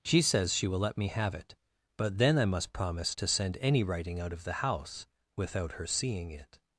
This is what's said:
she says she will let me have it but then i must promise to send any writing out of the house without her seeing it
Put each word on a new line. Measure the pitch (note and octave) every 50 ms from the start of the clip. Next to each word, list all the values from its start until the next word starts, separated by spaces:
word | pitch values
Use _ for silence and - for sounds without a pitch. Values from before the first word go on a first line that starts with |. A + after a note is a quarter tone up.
| _
she | - - E3+
says | D#3+ - - G#2+ F#2 F2 -
she | - -
will | F#2+ F#2 F#2
let | G2+ G#2 -
me | - G#2
have | F#2+ - A#2 G#2+ G2+ F2+
it | D#2+ - _ - _ _ _ _ _ _ _ _
but | - A2 G#2+ F#2+ G2
then | B2 C#3+ D#3 D3
i | A#2
must | G2 F#2 F2 - -
promise | - - G2 F2+ F2 E2+ E2+ - -
to | - G2+
send | F#2+ - - G2 F#2+ F2+ -
any | - C3+ C#3+ B2
writing | G#2+ F#2 F2+ E2+ E2+ F2 F2 F2
out | E2+ F2
of | F2 E2+ -
the | F2+
house | F2 - - C#3 A2 D2+ - - - - - _ _ _ _ _ _
without | - F#2+ - - G2+ F2 D#2+
her | - - F2
seeing | - - - C3+ C3 A2 F2+ E2+ E2
it | D#2 C#2+ D2 _ - _ _ _ _